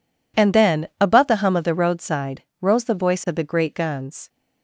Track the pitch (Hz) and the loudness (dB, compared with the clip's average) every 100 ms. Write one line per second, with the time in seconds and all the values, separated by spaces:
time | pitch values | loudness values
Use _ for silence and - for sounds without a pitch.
0 | _ _ _ - 202 220 214 156 160 _ | _ _ _ 0 4 4 4 0 -6 _
1 | 196 233 277 208 196 180 165 165 175 175 | 4 4 4 0 2 0 0 0 -2 -2
2 | - 147 135 135 _ _ 185 233 233 190 | -6 -6 -6 -10 _ _ 0 0 0 -2
3 | 180 180 - 160 151 170 160 - 165 139 | 0 -2 -4 -4 -2 -2 -2 -4 -6 -6
4 | 135 - - _ _ _ | -10 -14 -20 _ _ _